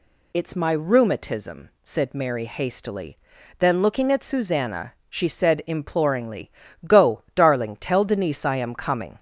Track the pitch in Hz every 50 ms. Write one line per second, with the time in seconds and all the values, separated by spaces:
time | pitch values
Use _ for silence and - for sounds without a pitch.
0 | _ _ _ _ _ _ - 175 170 - - 180 170 160 160 151 156 170 220 262
1 | 247 196 143 - - - 127 107 101 95 80 67 69 - _ _ _ - - 165
2 | 143 127 - 139 135 127 120 117 113 110 - - 143 127 - - - 120 101 98
3 | 87 73 69 _ _ _ _ - - - - _ 180 180 175 180 190 214 - -
4 | 262 262 277 262 - - - 262 226 170 170 147 131 113 98 85 98 123 _ _
5 | _ _ - - 180 160 - - 185 165 160 151 - - 160 156 143 - - 175
6 | 156 143 135 123 117 113 110 92 - _ _ - - - - _ - - 214 208
7 | 170 123 107 - _ _ _ - 170 160 143 127 117 107 104 _ - - 185 190
8 | 208 196 214 196 190 160 143 - - 143 135 131 123 120 117 - - - 135 117
9 | 98 71 52 -